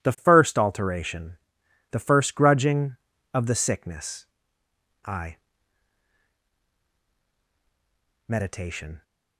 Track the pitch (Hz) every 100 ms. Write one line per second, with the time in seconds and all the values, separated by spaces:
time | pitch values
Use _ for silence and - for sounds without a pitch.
0 | 135 - - 170 - - 104 - 98 87
1 | 80 82 82 87 _ _ _ _ _ 120
2 | - 143 135 - 143 139 143 143 143 127
3 | _ _ _ 131 117 113 - 104 85 78
4 | - - _ _ _ _ _ _ _ _
5 | - 95 82 80 _ _ _ _ _ _
6 | _ _ _ _ _ _ _ _ _ _
7 | _ _ _ _ _ _ _ _ _ _
8 | _ _ - 113 98 - 87 - 78 80
9 | _ _ _